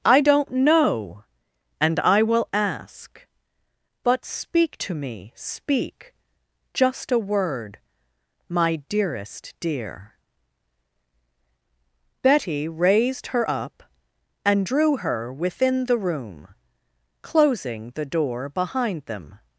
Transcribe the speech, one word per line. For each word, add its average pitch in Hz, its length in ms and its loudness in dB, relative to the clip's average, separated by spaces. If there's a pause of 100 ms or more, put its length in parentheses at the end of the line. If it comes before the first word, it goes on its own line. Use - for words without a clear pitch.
I 262 180 6
don't 285 300 2
know 233 720 2 (560)
and 160 200 2
I 202 240 4
will 226 300 0
ask - 760 -6 (760)
but 247 220 2
speak - 540 -2
to - 160 -6
me 120 400 -8
speak - 800 -4 (580)
just - 380 0
a 240 80 2
word 180 600 -4 (720)
my 165 280 0
dearest 147 840 -6
dear!" 113 540 -6 (2000)
Betty 185 460 2
raised 202 600 2
her 240 220 -2
up 131 360 -4 (600)
and 202 220 2
drew 294 320 2
her 123 340 -4
within 254 540 0
the 240 120 2
room, 127 500 -4 (720)
closing 127 720 0
the 151 140 -6
door 139 440 -2
behind 185 560 -4
them. 101 340 -10 (180)